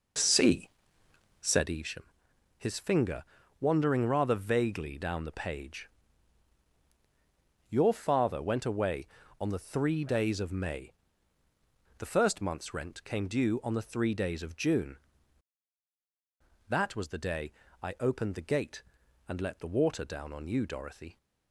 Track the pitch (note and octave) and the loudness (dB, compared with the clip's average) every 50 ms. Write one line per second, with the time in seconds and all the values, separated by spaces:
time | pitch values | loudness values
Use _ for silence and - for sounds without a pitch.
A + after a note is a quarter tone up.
0 | _ _ _ - - - - - - - - - - - _ _ _ _ _ _ | _ _ _ 0 2 4 6 8 8 6 6 4 -2 -16 _ _ _ _ _ _
1 | _ _ _ _ _ _ _ _ - - - D3 - - E2 D#2 D#2 - - - | _ _ _ _ _ _ _ _ -4 2 2 2 2 2 -2 -6 -6 -8 -10 -10
2 | - - _ _ _ _ _ _ _ _ _ _ - A2+ - - - - G3+ E3 | -14 -20 _ _ _ _ _ _ _ _ _ _ -6 -6 -6 -4 -2 2 4 4
3 | B2 F2+ D2+ B1+ - _ - - _ _ _ _ B2+ D3 E3 D#3 D3+ D3 C#3 B2+ | 4 2 0 -6 -10 _ -20 -20 _ _ _ _ 2 2 4 4 4 4 4 4
4 | A#2+ A#2 C3+ D3 D3 B2 A#2 G2+ G2 G2+ A#2 A#2+ A#2+ A2+ G2 F#2 D#2 D2 C#2 F2 | 4 4 4 4 4 4 2 2 2 2 2 4 4 2 0 -4 -6 -6 -6 -4
5 | F2+ E2+ E2+ E2 D#2+ D#2 - - - F2+ D2+ C#2 C2+ C2+ - - - - _ _ | -4 -2 -2 -2 -4 -6 -8 -6 -6 -6 -6 -6 -8 -12 -14 -16 -16 -16 _ _
6 | _ _ _ _ _ _ _ _ _ _ _ _ _ _ _ _ _ _ _ _ | _ _ _ _ _ _ _ _ _ _ _ _ _ _ _ _ _ _ _ _
7 | _ _ _ _ _ _ _ _ _ _ _ _ _ _ G#2+ B2 E3 A3 A3+ - | _ _ _ _ _ _ _ _ _ _ _ _ _ _ 2 4 4 4 4 2
8 | - - C#3+ C3 B2 G#2+ E2+ C#2 D2+ F#2+ A2+ B2+ - B2 G#2 G2+ G#2 F#2+ E2 C#2 | 0 2 4 4 4 2 0 -2 -2 0 -2 0 0 -2 0 0 0 0 0 -2
9 | C2+ _ - - - - - _ G#2 G#2 G2 F#2 - - - C#3 C#3 D3+ D#3+ D#3 | -6 _ -20 -20 -20 -20 -10 _ -4 -2 -2 -4 -6 -4 -2 0 0 2 0 0
10 | D3 C3 B2 A2+ A2 A2 G#2 F#2+ G2+ E2 F#2+ F#2+ F#2 E2+ D2 C2 - - _ _ | 0 0 2 2 2 2 2 0 -2 -2 -2 -2 -2 -2 -4 -6 -8 -14 _ _
11 | _ _ _ _ _ _ _ _ _ _ _ _ _ _ _ _ _ _ - _ | _ _ _ _ _ _ _ _ _ _ _ _ _ _ _ _ _ _ -12 _
12 | G#2 - - F3+ A#3 G#3 - - G2+ F2+ E2 D2+ - - - D#2+ D2 F2 - - | -12 2 4 4 4 4 2 0 -2 -2 -2 -4 -8 -8 -6 -6 -6 -8 -12 -14
13 | _ - A#2 G#2 G2+ F#2 G#2 C3 C3 G#2+ G#2+ B2 - A#2+ A2+ A2+ G#2 - - A#2+ | _ -4 -4 -2 -2 -2 0 2 2 2 2 0 0 -2 -2 -2 -4 -4 -2 0
14 | A#2 A2+ A2 G2+ G2+ F2 E2+ D#2 F2 D#2+ E2 - - D3+ E3 A#2+ D#2 C#2 C2+ - | 0 0 0 0 -2 -2 -2 -4 -6 -10 -6 -2 0 2 2 2 0 -2 -10 -16
15 | _ _ _ _ _ _ _ _ _ _ _ _ _ _ _ _ _ _ _ _ | _ _ _ _ _ _ _ _ _ _ _ _ _ _ _ _ _ _ _ _
16 | _ _ _ _ _ _ _ _ _ _ _ _ _ - A2+ D#3+ G3+ G3 - A2+ | _ _ _ _ _ _ _ _ _ _ _ _ _ -2 0 0 0 -2 -2 -6
17 | F#2 - - F2 - F#2 E2 D#2+ D2+ D2+ _ - - - - _ - F2+ F#2+ - | -6 -6 -6 -4 -4 -2 -2 -2 -4 -8 _ -18 -20 -20 -14 _ -8 -8 -6 0
18 | A#2+ C3 B2+ - A#2 G#2 F#2 F#2 D#2+ - C#3+ D3 A#2 - - - - - _ _ | 0 0 0 0 -4 -4 -4 -6 -4 -2 -2 -2 -2 -6 -12 -18 -18 -20 _ _
19 | _ _ _ _ _ - F2+ F2+ F#2+ F2+ E2 _ - E2 F2+ A#2+ D#3 D#3+ - - | _ _ _ _ _ -8 -6 -4 -4 -6 -6 _ -10 -2 0 2 2 2 0 -4
20 | D#2 C#2+ - D2 D2 D2+ D2 D2 D2+ E2+ G#2+ C3+ A2+ - D#2+ C2 C2+ D2 - - | -8 -8 -8 -10 -8 -10 -10 -10 -6 -4 -2 -2 -2 -2 -6 -8 -8 -10 -12 -14
21 | D#2 E2 - _ _ _ _ _ _ _ | -18 -18 -18 _ _ _ _ _ _ _